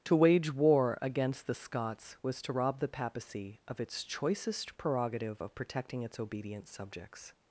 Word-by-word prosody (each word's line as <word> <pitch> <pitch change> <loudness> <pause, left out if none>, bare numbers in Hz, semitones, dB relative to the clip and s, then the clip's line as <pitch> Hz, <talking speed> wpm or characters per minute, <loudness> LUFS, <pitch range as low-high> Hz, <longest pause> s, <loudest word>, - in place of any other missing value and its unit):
To 170 - +6
wage 165 0 +8
war 135 -4 +6
against 135 0 -1
the 125 - -1
Scots 110 -3 -6
was 130 0 -3
to 140 - -4
rob 130 +1 +1
the 145 - -1
papacy 110 -4 -7
of - - -8
its - - -4
choicest 215 +2 -2
prerogative 120 -7 -2
of - - -8
protecting 130 -1 -5
its 115 0 -10
obedient 105 -2 -7
subjects. 100 0 -13
130 Hz, 160 wpm, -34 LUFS, 115-140 Hz, -, wage